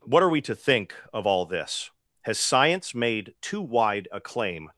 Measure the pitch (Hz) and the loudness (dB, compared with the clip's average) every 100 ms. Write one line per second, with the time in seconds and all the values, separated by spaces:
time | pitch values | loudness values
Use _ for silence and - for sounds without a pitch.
0 | 107 151 185 156 - 107 - 123 92 - | 4 4 6 2 -2 -2 2 2 2 -14
1 | - 110 101 95 85 87 - - - _ | -10 -2 2 2 0 -4 -6 -8 -10 _
2 | _ _ - 107 - 131 147 185 - 123 | _ _ -6 -2 2 4 4 2 -4 -4
3 | 117 110 101 _ - 208 165 117 110 104 | -2 -2 -8 _ -10 -8 -2 0 2 -2
4 | 95 101 - 120 104 85 78 | -8 -14 -10 -6 -4 -6 -12